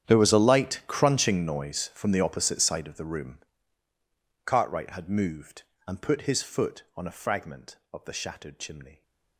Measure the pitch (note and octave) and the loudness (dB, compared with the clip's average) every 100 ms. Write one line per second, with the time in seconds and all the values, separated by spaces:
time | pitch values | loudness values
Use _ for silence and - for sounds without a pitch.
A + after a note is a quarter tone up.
0 | - A2+ G#2 G#2+ A2 C3+ - - - - | 6 6 8 8 8 6 2 -8 -8 2
1 | C#3+ C#3 - F#2 E2 D2 C#2+ - - - | 2 4 2 2 0 -4 -6 -8 -10 -4
2 | G#2+ F#2+ F2 F2+ - - - E2 D#2 D#2 | 0 2 0 0 -4 0 -2 -2 -6 -12
3 | D#2+ D#2+ B1+ B1+ _ _ _ _ _ _ | -8 -6 -8 -16 _ _ _ _ _ _
4 | _ _ _ _ - B2+ - E2 - F#2+ | _ _ _ _ 0 0 0 -4 -8 -12
5 | E2+ G#2 F#2+ D#2 C#2+ - _ _ - F#2+ | -4 -2 -2 -4 -14 -20 _ _ -12 -8
6 | - C#3+ - B2+ - - A2+ - _ - | -2 -2 -2 -4 -4 -4 -4 -4 _ -10
7 | F2 - - G2+ - C2+ B1 - _ - | -10 -8 -4 -4 -6 -16 -18 -20 _ -14
8 | - - - - D#2 C#2+ - D2+ C2 D2 | -12 -10 -10 -12 -16 -14 -14 -14 -18 -20
9 | _ _ _ | _ _ _